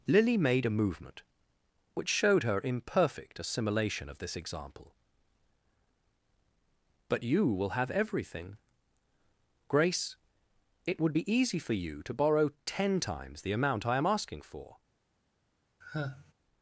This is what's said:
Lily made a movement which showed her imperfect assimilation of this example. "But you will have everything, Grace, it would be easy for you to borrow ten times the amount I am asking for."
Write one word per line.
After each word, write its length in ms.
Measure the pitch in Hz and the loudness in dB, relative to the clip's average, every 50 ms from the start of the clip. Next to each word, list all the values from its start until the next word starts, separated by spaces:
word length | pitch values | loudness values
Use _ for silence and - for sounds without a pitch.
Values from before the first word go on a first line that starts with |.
| _ | _
Lily 300 | - 151 208 226 240 240 | 6 6 6 6 6 4
made 280 | 214 160 127 123 131 127 | 4 4 4 4 4 2
a 60 | 117 | 2
movement 520 | 104 107 107 98 82 - - 64 _ - - _ _ _ _ _ _ _ _ _ _ _ _ _ _ | 2 2 2 2 0 -4 -12 -16 _ -18 -20 _ _ _ _ _ _ _ _ _ _ _ _ _ _
which 160 | 170 170 - | -6 -4 -2
showed 340 | - - - 208 202 170 110 | 0 2 4 4 4 4 4
her 180 | 117 101 98 - | 2 0 0 0
imperfect 760 | 131 123 120 - - - 190 175 143 - - - - - - | -2 -4 -4 -6 0 2 4 4 4 0 -8 -16 -14 -12 -10
assimilation 680 | 170 - - 127 113 107 104 110 107 104 - - 71 71 | -8 -4 -4 -2 0 0 2 2 0 0 -2 -4 -8 -10
of 80 | - | -10
this 180 | _ 90 87 - | _ -10 -8 -8
example. 600 | 90 82 - - 78 71 69 - - - - _ _ _ _ _ _ _ _ _ _ _ _ _ _ _ _ _ _ _ _ _ _ _ _ _ _ _ _ _ _ _ _ _ _ _ _ _ _ _ _ _ _ _ | -8 -10 -8 -10 -10 -10 -12 -16 -18 -20 -20 _ _ _ _ _ _ _ _ _ _ _ _ _ _ _ _ _ _ _ _ _ _ _ _ _ _ _ _ _ _ _ _ _ _ _ _ _ _ _ _ _ _ _
"But 160 | _ - 107 | _ -2 -2
you 240 | 120 117 139 202 214 | 0 0 2 2 2
will 240 | 139 101 90 98 98 | 2 2 0 -2 -2
have 200 | - 123 127 131 | -2 -2 -4 -2
everything, 680 | - 190 220 214 - 156 95 - - 85 85 92 104 - _ _ _ _ _ _ _ _ _ _ _ _ _ _ _ _ _ _ _ _ _ _ | 0 -2 -2 -2 -4 -6 -6 -6 -10 -12 -12 -12 -16 -18 _ _ _ _ _ _ _ _ _ _ _ _ _ _ _ _ _ _ _ _ _ _
Grace, 480 | - 147 160 185 175 - - - - _ _ _ _ _ _ _ _ _ _ _ _ _ _ | 2 4 4 4 0 -4 -6 -8 -12 _ _ _ _ _ _ _ _ _ _ _ _ _ _
it 140 | - 185 - | -6 -2 0
would 140 | 160 165 | 0 0
be 200 | 143 - - - | 2 0 0 2
easy 280 | 220 247 262 233 - 165 | 2 2 2 2 0 -4
for 140 | - - 117 | -2 -2 -2
you 300 | 95 87 78 73 73 - | -2 -2 -4 -6 -8 -8
to 100 | - 120 | -8 -2
borrow 360 | 127 143 151 151 151 151 143 - _ _ | 0 2 4 4 4 4 2 0 _ _
ten 340 | - - - 196 196 196 180 | -8 -4 -2 0 2 2 0
times 420 | - - 82 67 67 67 71 - | 0 -2 -6 -6 -8 -12 -14 -8
the 100 | - 90 104 | -4 -2 0
amount 320 | 113 139 139 127 107 95 | 2 2 0 0 0 0
I 120 | 120 123 | 0 0
am 80 | 135 151 | 2 2
asking 360 | 185 214 202 - - - 76 | 2 0 0 -4 -8 -10 -12
for." 360 | - - - 73 67 - - - _ _ _ _ _ _ _ _ _ _ _ _ _ _ _ _ _ _ _ _ - - - 156 143 135 135 - - - _ _ _ _ _ _ | -12 -14 -14 -14 -14 -16 -20 -20 _ _ _ _ _ _ _ _ _ _ _ _ _ _ _ _ _ _ _ _ -18 -8 -6 -6 -6 -6 -8 -12 -20 -20 _ _ _ _ _ _